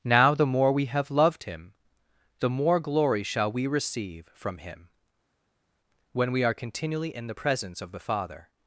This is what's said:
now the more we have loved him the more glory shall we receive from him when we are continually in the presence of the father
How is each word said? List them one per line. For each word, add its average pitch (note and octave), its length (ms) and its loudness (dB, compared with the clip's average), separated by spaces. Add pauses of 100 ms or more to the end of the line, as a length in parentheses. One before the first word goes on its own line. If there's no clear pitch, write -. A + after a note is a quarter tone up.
now B2 300 6
the D3 140 4
more C3 240 4
we C#3 160 0
have C#3 240 -4
loved D3+ 320 4
him F2 300 -12 (680)
the B2+ 100 0
more C#3+ 300 2
glory D3 420 2
shall G#2+ 300 -2
we B2 160 -4
receive G#2+ 680 -6
from F#2 240 -8
him E2 320 -16 (1200)
when B2 180 0
we B2+ 140 2
are A#2 100 2
continually D#3 580 -6
in A#2+ 140 -10
the A2+ 80 -8
presence A2 480 -4
of F2+ 120 -10
the F#2 80 -10
father F2 500 -6 (180)